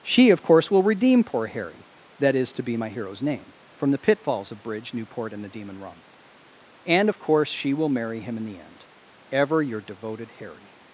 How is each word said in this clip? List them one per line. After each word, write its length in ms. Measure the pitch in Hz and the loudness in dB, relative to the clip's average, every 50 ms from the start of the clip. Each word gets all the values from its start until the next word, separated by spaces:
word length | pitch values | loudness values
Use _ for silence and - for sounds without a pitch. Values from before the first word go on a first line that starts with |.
She, 300 | - - - 240 254 240 | -4 2 4 6 8 8
of 100 | 185 156 | 6 4
course, 300 | - - 165 160 156 - | 6 6 6 6 6 4
will 120 | 202 190 185 | 2 2 4
redeem 400 | 208 220 185 233 262 254 247 226 | 2 0 2 4 4 4 4 4
poor 240 | - - 120 110 | 2 -2 -4 -4
Harry 400 | 104 104 117 95 82 78 - - - - - - - - - | -4 -6 -10 -10 -10 -14 -18 -20 -20 -20 -20 -20 -20 -6 0
that 160 | 143 139 131 | 0 2 2
is 160 | 131 127 - - | 2 -2 -2 -4
to 100 | - 127 | -6 -4
be 120 | 120 117 | -4 -4
my 140 | 113 113 110 | -4 -4 -6
hero's 340 | 101 127 104 95 101 101 127 | -6 -8 -8 -8 -8 -4 -4
name 300 | 147 143 87 85 - - - - - - | -4 -4 -6 -10 -20 -20 -20 -20 -20 -8
from 140 | - 151 139 | -2 0 0
the 80 | 143 - | 0 2
pitfalls 520 | - - 214 - - 151 127 101 98 - | 2 2 2 2 0 -4 -4 -4 -6 -10
of 120 | 117 104 - | -16 -14 -10
bridge, 300 | 117 107 107 120 - - | -8 -8 -8 -8 -8 -8
Newport, 400 | 117 110 - - 127 113 110 104 | -8 -10 -8 -8 -8 -8 -8 -8
and 100 | 104 104 | -10 -12
the 60 | 101 | -12
demon 280 | 104 110 101 101 98 | -14 -14 -14 -14 -14
Rum. 260 | 95 95 92 82 82 - - - - - - - - _ - - - - - - - - | -14 -14 -16 -16 -18 -20 -20 -20 -20 -20 -20 -20 -20 _ -20 -20 -20 -20 -20 -20 -12 -2
And, 260 | 180 170 185 208 | 0 2 4 4
of 100 | 214 202 | 2 0
course, 320 | - - - 156 151 151 - | -2 0 2 2 2 2 0
she 240 | - - - 139 139 | -4 -4 -2 -2 0
will 160 | 151 160 151 | 0 0 0
marry 320 | 135 120 113 113 113 113 | 0 -2 -2 -6 -8 -8
him 160 | - 120 117 | -8 -8 -8
in 60 | 110 110 | -8 -8
the 140 | 110 98 | -10 -10
end. 280 | 85 78 78 82 - - - - - _ - - - - - | -14 -18 -20 -20 -20 -20 -20 -20 -20 _ -20 -20 -20 -12 -4
Ever 320 | 135 135 143 139 156 160 | 0 0 0 2 2 0
your 200 | 151 135 113 107 | 0 -2 -6 -8
devoted 500 | 98 104 101 98 110 110 110 110 117 110 | -10 -12 -16 -12 -10 -10 -10 -10 -12 -16
HARRY. 480 | - - 113 92 76 65 - - - - - - | -16 -18 -18 -18 -18 -20 -20 -20 -20 -20 -20 -20